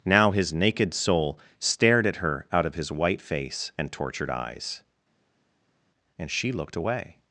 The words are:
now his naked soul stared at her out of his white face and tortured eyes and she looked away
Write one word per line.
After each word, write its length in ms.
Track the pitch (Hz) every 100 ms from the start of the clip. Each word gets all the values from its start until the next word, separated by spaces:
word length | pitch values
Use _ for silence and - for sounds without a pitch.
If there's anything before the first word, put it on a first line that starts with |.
now 280 | 92 101 107
his 200 | 101 85
naked 420 | 82 104 - 98
soul 460 | - - 87 73 - - _
stared 480 | - - 117 120 107
at 100 | -
her 280 | 85 71 -
out 140 | 90
of 100 | 82
his 160 | 82 73
white 300 | 76 87 -
face 500 | - 73 69 - - -
and 140 | 73
tortured 400 | - 67 - 69
eyes 500 | 62 60 62 - - _ _ _ _ _ _ _ _ _ _ _ _ _ -
and 120 | 80
she 220 | - 123
looked 240 | 117 73 87
away 400 | 92 123 - - _